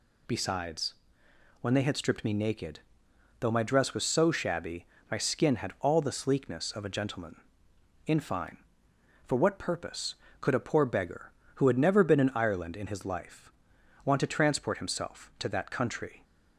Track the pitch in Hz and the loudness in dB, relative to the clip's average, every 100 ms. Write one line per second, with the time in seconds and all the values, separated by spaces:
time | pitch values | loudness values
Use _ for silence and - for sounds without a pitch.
0 | _ _ - 110 - 92 85 80 - - | _ _ -6 -4 -2 -4 -6 -8 -10 -10
1 | _ _ _ _ - _ 120 135 117 95 | _ _ _ _ -20 _ 2 2 2 0
2 | - - 113 104 107 107 82 78 _ _ | -2 -2 -2 -2 -2 -4 -8 -12 _ _
3 | _ _ _ _ 113 113 110 135 127 110 | _ _ _ _ 0 0 2 2 2 -2
4 | - - 165 - 101 85 85 85 _ _ | 0 2 4 2 -2 -2 -4 -10 _ _
5 | _ 110 - - 156 113 92 - 139 160 | _ -4 -4 0 2 2 -4 -4 2 2
6 | 143 - - 135 - 82 - 107 101 101 | 0 -4 0 -2 -2 -8 -8 -8 -6 -4
7 | 104 - 80 - _ _ _ _ _ _ | -6 -8 -14 -16 _ _ _ _ _ _
8 | - 156 - 92 80 - _ _ _ _ | -2 -2 0 -4 -4 -12 _ _ _ _
9 | _ _ - 127 185 190 - 170 - - | _ _ -2 2 2 0 -6 -6 -6 -8
10 | - - - - - 127 - 156 135 107 | -10 -12 -20 -4 0 0 2 2 2 0
11 | 90 - - _ _ - 135 123 160 202 | -2 -10 -18 _ _ 2 4 6 6 6
12 | 165 147 131 117 113 92 82 85 101 101 | 6 6 6 2 0 0 -4 -8 -8 -6
13 | 98 87 - - - _ _ _ _ - | -4 -6 -8 -20 -20 _ _ _ _ -6
14 | - 143 147 - 151 139 - 101 95 - | 0 2 2 2 2 2 -4 -4 -6 -6
15 | 92 - - _ 110 98 - - 120 - | -6 -8 -20 _ -4 -4 -4 -4 -4 -4
16 | 90 - _ _ _ | -10 -14 _ _ _